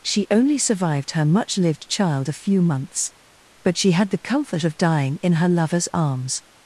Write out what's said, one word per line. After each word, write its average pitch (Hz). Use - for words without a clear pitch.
She -
only 262
survived 175
her 156
much 170
lived 170
child 147
a 151
few 196
months. 147
But 180
she 196
had 190
the 190
comfort 226
of 165
dying 156
in 175
her 165
lover's 170
arms. 135